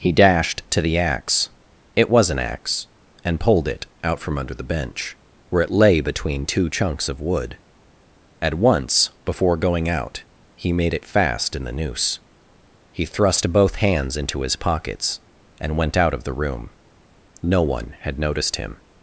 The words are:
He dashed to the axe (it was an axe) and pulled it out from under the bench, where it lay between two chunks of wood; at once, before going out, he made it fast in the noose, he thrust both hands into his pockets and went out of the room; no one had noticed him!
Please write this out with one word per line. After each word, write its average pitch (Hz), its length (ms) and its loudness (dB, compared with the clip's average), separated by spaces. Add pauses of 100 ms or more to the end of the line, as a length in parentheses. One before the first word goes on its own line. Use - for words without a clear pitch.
He 92 100 2
dashed 90 600 6
to - 100 2
the 80 160 2
axe - 540 -2 (460)
(it 113 120 4
was 107 220 4
an 69 80 -2
axe) - 480 -6 (380)
and 85 160 -2
pulled 87 260 4
it - 200 -6 (140)
out 82 200 -2
from 76 180 -4
under 65 160 -8
the 64 160 -12
bench, - 460 -6 (320)
where 87 120 2
it 82 120 0
lay 98 260 6
between 71 480 -2
two 90 220 0
chunks 80 400 -2
of 67 100 -6
wood; 71 400 -4 (840)
at 78 140 -2
once, 87 560 2 (140)
before 90 320 0
going 85 320 0
out, 76 340 -4 (320)
he - 160 -4
made 85 220 2
it 78 120 -6
fast 76 520 0
in 67 80 -6
the 60 80 -6
noose, 69 480 -6 (720)
he 85 120 -4
thrust 92 460 0
both 98 320 2
hands 73 320 0
into 71 280 -4
his 65 120 -4
pockets - 640 -4 (420)
and 78 160 -2
went 80 200 0
out 82 180 4
of 62 80 -10
the 65 100 -6
room; 64 380 -6 (720)
no 90 180 2
one 62 380 -2
had 71 200 -8
noticed 76 360 -2
him! - 260 -10 (220)